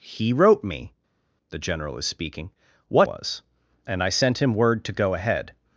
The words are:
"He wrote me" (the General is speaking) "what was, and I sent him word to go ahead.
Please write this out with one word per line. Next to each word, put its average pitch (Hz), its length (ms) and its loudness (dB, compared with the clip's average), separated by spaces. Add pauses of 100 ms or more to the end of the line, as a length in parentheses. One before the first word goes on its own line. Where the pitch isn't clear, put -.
"He 113 300 -2
wrote 202 300 6
me" 73 300 -8 (560)
(the 82 80 -10
General 76 400 -6
is 73 80 -8
speaking) 80 460 -10 (360)
"what 156 200 4
was, - 380 -4 (460)
and 92 160 -2
I 95 80 2
sent 127 320 2
him 131 100 2
word 113 320 2
to - 80 -6
go 95 220 0
ahead. 87 400 -4 (220)